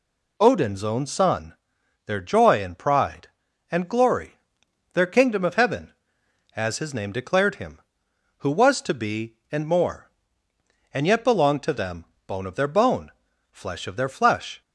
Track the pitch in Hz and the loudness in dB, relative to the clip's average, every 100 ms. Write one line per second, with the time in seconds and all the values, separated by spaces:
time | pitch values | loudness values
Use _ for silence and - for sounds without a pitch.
0 | _ _ _ _ 226 247 120 98 107 117 | _ _ _ _ 4 4 -2 -2 -4 -4
1 | 143 - 185 101 78 _ _ _ _ _ | -6 0 0 0 -6 _ _ _ _ _
2 | - 104 90 208 233 123 92 87 143 143 | -8 -8 0 4 4 4 -2 -6 0 2
3 | 95 - - _ _ _ _ 175 180 240 | 0 -4 -20 _ _ _ _ -6 -2 0
4 | 247 120 78 _ _ _ _ _ _ 170 | 2 0 -6 _ _ _ _ _ _ -2
5 | 180 240 269 208 180 - 240 107 78 _ | 2 2 2 2 -2 2 0 0 -10 _
6 | _ _ _ _ _ - 110 - 156 127 | _ _ _ _ _ -6 -6 -4 -6 -6
7 | 101 120 - 185 202 - 82 73 _ _ | -6 -8 -2 0 0 -4 -14 -16 _ _
8 | _ _ _ _ 139 156 254 262 - 147 | _ _ _ _ -2 4 4 4 -4 -4
9 | 107 107 113 _ _ 151 156 175 127 62 | -4 -6 -8 _ _ -8 -2 0 0 -4
10 | _ _ _ _ _ _ _ _ _ 135 | _ _ _ _ _ _ _ _ _ -4
11 | 156 226 254 214 143 147 - 117 92 85 | 0 2 2 4 2 2 -4 -4 -6 -8
12 | - _ - 98 95 90 143 175 254 131 | -16 _ -8 -8 -6 -4 -2 2 2 0
13 | 76 _ _ _ _ - 98 85 - 98 | -8 _ _ _ _ -14 -10 -10 -10 -6
14 | 135 - 233 127 - - _ | -6 2 2 2 -6 -20 _